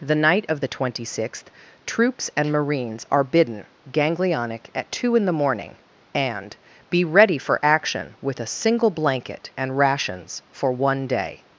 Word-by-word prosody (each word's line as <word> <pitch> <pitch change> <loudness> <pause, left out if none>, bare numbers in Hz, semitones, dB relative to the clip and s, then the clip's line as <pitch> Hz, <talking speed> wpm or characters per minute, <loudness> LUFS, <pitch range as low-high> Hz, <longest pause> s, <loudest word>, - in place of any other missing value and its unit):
The 155 +2 +1
night 155 +7 +4
of 160 -3 -1
the 135 -2 -3
twenty 120 -3 -5
sixth - - -7 0.3
troops 240 +3 0
and 150 0 +1
marines 135 -7 -2
are 140 -1 +4
bidden 130 - +1 0.2
ganglionic 150 -7 -1
at - - -6
two 240 -1 +1
in 220 - +3
the 180 -3 +1
morning, 135 -8 -1 0.4
and - - -3 0.3
be 175 0 +3
ready 180 +1 +7
for 135 - 0
action 155 0 +2
with 135 -2 -4
a 115 - -6
single 225 - +2
blanket 145 -7 -3
and 130 0 -3
rations 135 - 0
for 130 -2 -1
one 135 +1 0
day. 125 -2 -4
145 Hz, 160 wpm, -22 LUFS, 130-170 Hz, 0.4 s, ready